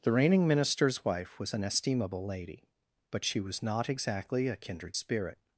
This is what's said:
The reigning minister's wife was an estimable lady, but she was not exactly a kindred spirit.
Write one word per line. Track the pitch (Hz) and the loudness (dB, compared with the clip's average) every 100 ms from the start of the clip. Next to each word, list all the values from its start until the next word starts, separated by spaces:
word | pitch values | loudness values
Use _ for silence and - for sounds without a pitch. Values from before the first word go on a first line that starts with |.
The | - | 4
reigning | 117 151 190 170 | 4 6 6 6
minister's | 147 139 - 139 123 | 4 2 2 2 2
wife | 110 90 90 - | -2 -2 -6 -8
was | 101 | -6
an | 107 | -4
estimable | 98 - - 127 95 95 | -2 -2 0 0 0 -4
lady, | 98 95 87 - _ _ _ _ _ | -6 -6 -8 -14 _ _ _ _ _
but | 101 | -4
she | - 117 | -2 -2
was | 98 - | -4 -4
not | 113 107 117 | -2 -2 -2
exactly | 131 - 98 - 127 131 | -2 -4 -4 -2 -2 -2
a | 107 | -4
kindred | - 87 87 | -8 -10 -8
spirit. | - - 113 87 - _ | -10 -4 -4 -4 -10 _